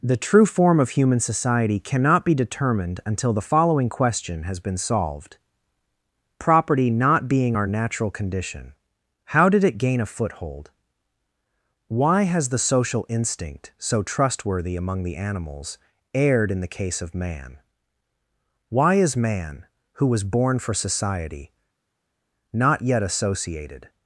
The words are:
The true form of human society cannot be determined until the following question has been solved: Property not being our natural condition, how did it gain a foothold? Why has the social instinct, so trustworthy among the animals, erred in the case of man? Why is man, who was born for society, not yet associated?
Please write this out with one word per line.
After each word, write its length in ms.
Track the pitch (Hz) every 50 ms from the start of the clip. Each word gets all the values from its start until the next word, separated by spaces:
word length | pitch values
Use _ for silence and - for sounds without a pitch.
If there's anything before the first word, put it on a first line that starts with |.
| -
The 140 | 120 127
true 300 | 120 - - - 208 220
form 320 | 185 - - 180 175 170 156
of 120 | 131 -
human 280 | - 143 135 131 127 120
society 600 | - - 110 - - 127 120 120 117 107 104 98
cannot 460 | _ - 139 127 127 147 165 175 -
be 80 | 180 160
determined 680 | 135 123 - - - 139 131 117 101 90 85 90 - _
until 280 | 107 110 - - 123 107
the 160 | 104 -
following 420 | - 151 156 165 170 160 143 127 110
question 540 | - - 131 123 107 - - - 85 80 78
has 140 | 85 95
been 200 | 87 - 98 92
solved: 580 | 87 - - 120 104 87 78 71 76 - - - _ _ _ _ _ _ _ _ _ _ _ _ _ _ _ _ _ _ _ _
Property 540 | _ - 165 160 160 160 - 151 131 127 123
not 360 | 113 117 127 139 160 160 123
being 280 | 123 139 135 127 120 113
our 120 | 104 101
natural 460 | 98 101 110 113 110 - - 117 101
condition, 600 | - - 107 92 92 95 87 - - 71 62 64 - _ _ _ _ _ _ _ _ _ _
how 200 | - - 151 170
did 160 | 190 196 208 190
it 140 | 180 113
gain 240 | 101 127 127 127 123
a 40 | 110
foothold? 680 | - - - 117 - - - 87 78 71 73 76 - _ _ _ _ _ _ _ _ _ _ _ _ _ _ _ _ _ _ _ _ _ _ _
Why 360 | _ 110 117 139 156 180 202 208
has 260 | 175 175 175 143 127
the 100 | 131 120
social 460 | - - 135 127 120 - - 113 -
instinct, 640 | - 113 113 117 - - - 90 76 69 - - - _
so 260 | _ - - 123 110 95
trustworthy 720 | - - - 139 131 - - - 104 95 90 85 90 90
among 280 | 87 90 92 95 95 90
the 120 | 90 73
animals, 640 | 76 98 104 101 92 82 76 71 71 78 - - _ _ _ _ _ _ _ -
erred 380 | 131 143 143 131 117 107 98
in 80 | 101 92
the 160 | 92 - -
case 260 | - 98 90 - -
of 140 | 90 82 -
man? 440 | 90 90 90 82 73 65 62 65 69 _ _ _ _ _ _ _ _ _ _ _ _ _ _ _ _ _ _ _ _ _
Why 280 | _ 113 123 147 170 190
is 200 | 202 190 156 127
man, 500 | 123 117 113 107 95 82 78 73 67 - _ _ _ _ _ _
who 140 | - 139
was 180 | 131 120 107 98
born 340 | 98 107 120 127 131 127 120
for 140 | - - 104
society, 800 | - - 101 - - 110 101 98 90 80 78 73 71 69 _ _ _ _ _ _ _ _ _ _ _ _ _ _ _ _ _ _ _ _ _
not 300 | - 113 123 143 151 -
yet 220 | 117 127 127 113
associated? 840 | 101 90 - - 113 101 98 - - 90 82 76 76 62 62 65 - - _ _ _